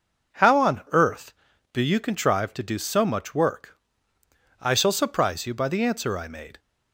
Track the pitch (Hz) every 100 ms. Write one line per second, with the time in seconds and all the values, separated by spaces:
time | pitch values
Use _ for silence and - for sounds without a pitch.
0 | _ _ _ - 214 277 247 120 - 160
1 | 139 - - _ _ _ _ 127 131 214
2 | 233 196 - 98 104 - 98 107 - 196
3 | 214 104 - 143 160 - - _ _ _
4 | _ _ _ _ _ _ 123 127 196 196
5 | 294 - 110 85 120 120 135 190 240 226
6 | 123 92 82 80 76 - _ _ _